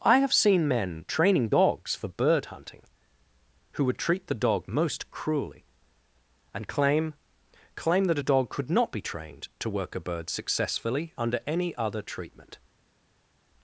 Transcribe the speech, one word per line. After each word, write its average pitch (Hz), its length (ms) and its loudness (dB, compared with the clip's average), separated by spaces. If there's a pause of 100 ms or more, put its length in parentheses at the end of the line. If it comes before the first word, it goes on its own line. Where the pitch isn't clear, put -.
I 240 140 6
have 269 160 2
seen 180 340 4
men 92 400 -2
training 160 420 4
dogs 135 460 2
for - 140 -6
bird 139 380 0
hunting, - 380 -16 (920)
who 143 100 0
would 127 140 2
treat - 300 -2
the 113 140 -2
dog 107 240 2
most 147 460 -4
cruelly 139 540 -4 (920)
and 107 140 -6
claim 151 480 0 (600)
claim 185 300 2
that 165 140 2
a 139 140 0
dog 131 180 4
could 131 200 -6
not 175 220 2
be 107 100 -6
trained 78 460 -10 (140)
to 113 80 -2
work 95 260 -4
a 92 60 -4
bird 85 280 -6
successfully - 880 -4
under 117 300 -2
any 170 300 -2
other 107 240 -2
treatment. - 580 -12 (1040)